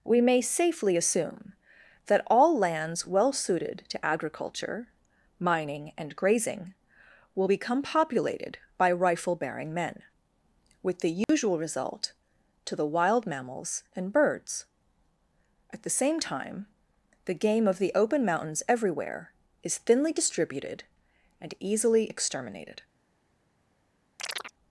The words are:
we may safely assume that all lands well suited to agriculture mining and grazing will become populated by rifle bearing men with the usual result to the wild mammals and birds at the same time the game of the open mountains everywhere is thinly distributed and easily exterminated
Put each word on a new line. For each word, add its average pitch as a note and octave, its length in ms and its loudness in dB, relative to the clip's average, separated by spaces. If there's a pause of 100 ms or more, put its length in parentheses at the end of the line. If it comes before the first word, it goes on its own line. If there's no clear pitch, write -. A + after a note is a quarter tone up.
we A#3+ 180 6
may B3 200 6
safely E4 560 2
assume - 560 -2 (540)
that G3+ 200 4
all C#4+ 300 8
lands E3 480 0
well G3 260 4
suited - 580 -2
to - 140 -6
agriculture D#3+ 840 -4 (520)
mining D#3 580 -2
and D3+ 180 -10
grazing F#3+ 580 0 (600)
will F#3+ 120 2
become A#3+ 360 0
populated C#4 760 -2 (200)
by F#3 140 4
rifle F3 440 0
bearing C#3 380 -8
men E3+ 300 -6 (800)
with F#3 180 -4
the E3+ 120 0
usual G3+ 480 0
result - 540 -6 (520)
to - 100 -8
the D#3+ 100 -2
wild F3 420 2
mammals C3+ 560 -8 (120)
and F#3 180 -6
birds A3 520 0 (1080)
at - 100 -16
the - 80 -6
same D#4 300 0
time - 480 -8 (580)
the F#3+ 80 -4
game G#3+ 340 2
of F#3+ 120 0
the F#3 140 0
open A#3 300 4
mountains D#3+ 440 -2
everywhere F3+ 680 -2 (300)
is - 140 -4
thinly C#4 340 4
distributed - 720 -4 (580)
and - 180 -12
easily A3 480 2
exterminated - 760 -8 (1900)